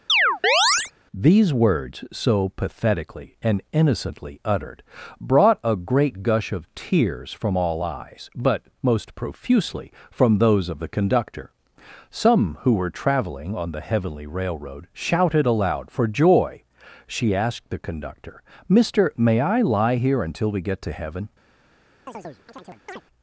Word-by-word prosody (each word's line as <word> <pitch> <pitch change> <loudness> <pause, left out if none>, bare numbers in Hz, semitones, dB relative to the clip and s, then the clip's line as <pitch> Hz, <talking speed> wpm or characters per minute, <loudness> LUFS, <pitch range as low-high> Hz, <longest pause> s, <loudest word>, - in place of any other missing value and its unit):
These 180 - +5
words, 105 - 0
so 95 -1 0
pathetically - - -4
and 110 -4 -1
innocently 130 - -1
uttered, - - -4 0.4
brought 205 +12 +5
a 115 -1 +1
great 125 +3 -1
gush 110 0 0
of 85 -3 -8
tears - - -2
from 100 -4 -3
all 85 -2 -1
eyes, 85 -6 -9
but - - 0 0.2
most 115 -4 -1
profusely 245 -8 -2 0.2
from 115 -6 +3
those 105 -5 +3
of 80 - -7
the 80 0 -8
conductor. 105 +3 -2 0.6
Some 230 -1 +2
who 125 -3 +3
were 90 -4 -2
traveling 105 - -3
on 85 -4 -6
the 75 +1 -9
heavenly 90 -10 -5
railroad 75 -4 -7
shouted 165 -5 +1
aloud 105 -6 -1
for 120 -4 -1
joy. 155 +12 +3 0.5
She 110 -5 -1
asked 115 +4 -3
the - - -7
conductor: 75 -4 -12 0.2
"Mister, 210 -1 +4
may 115 -1 +3
I 215 - +1
lie 115 - +2
here 130 0 +1
until 85 +6 -4
we 100 - -3
get 95 +2 -6
to - - -7
heaven?" 85 +5 -9
110 Hz, 130 wpm, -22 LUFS, 90-135 Hz, 0.6 s, These